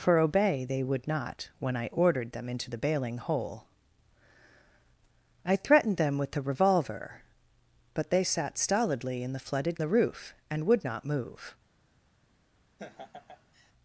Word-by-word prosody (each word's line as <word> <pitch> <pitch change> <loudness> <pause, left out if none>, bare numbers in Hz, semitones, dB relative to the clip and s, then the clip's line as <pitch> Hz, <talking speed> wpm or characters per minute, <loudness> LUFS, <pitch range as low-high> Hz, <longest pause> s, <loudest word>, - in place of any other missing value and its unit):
For 175 -2 +5
obey 160 -2 +3
they 135 0 -2
would 130 0 -2
not 155 -5 -4
when 130 -1 -2
I 115 -1 -3
ordered 160 -9 +2
them 120 +1 -8
into 125 0 -6
the 120 - -6
bailing 130 -3 -2
hole. - - -4 1.8
I 190 +2 +4
threatened 215 - +5
them 145 -4 +1
with 140 -1 -3
the 145 - -3
revolver, 165 +4 +1 0.7
but 155 - -3
they 180 +1 +4
sat - - -1
stolidly 135 - 0
in 125 +1 -5
the 135 -1 -8
flooded 165 +5 -2
the 155 -1 -2
roof 230 +5 +1 0.2
and 155 0 -3
would 225 - +4
not 115 -4 -5
move. 140 -4 -6
145 Hz, 140 wpm, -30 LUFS, 130-175 Hz, 1.8 s, For